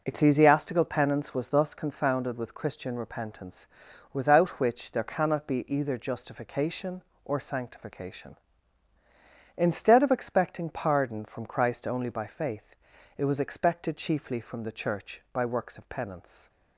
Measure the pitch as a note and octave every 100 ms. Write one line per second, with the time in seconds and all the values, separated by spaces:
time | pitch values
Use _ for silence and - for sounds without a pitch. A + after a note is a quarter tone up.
0 | - - D3+ C#3+ D3+ D3 - E3+ D#3+ -
1 | C#3+ C#3+ D3 C3+ A#2+ C#3+ D3+ - D3+ -
2 | C#3 C3 B2 A#2+ A2+ - D3+ - C3 A#2+
3 | A2 - A2 - F#2 - - - - -
4 | - C#3 C3 D3+ F3+ - B2 - - A#2+
5 | G#2+ - D#3 D3+ - B2+ - C#3+ C#3+ B2
6 | - B2 - - A2+ - D#3 - F#3+ F#3
7 | _ _ - - - C3+ A#2+ - G#2 -
8 | F#2 - C#2 - _ _ _ _ _ _
9 | _ _ - - - - F3 D#3+ - A#3+
10 | C4+ B3+ - F#3+ F3 - E3+ - D#3+ C#3+
11 | B2+ A2 G#2+ - A2+ - B2 A#2 - B2+
12 | B2 A2 G#2 - D3+ G#2 - _ _ -
13 | - - C#3 C#3 C3 - E3+ - - D3
14 | - D3+ - A#2+ - A#2 A2+ - - G2+
15 | - - _ B2+ B2 A#2+ - - - -
16 | G#2+ F2 - - - _ _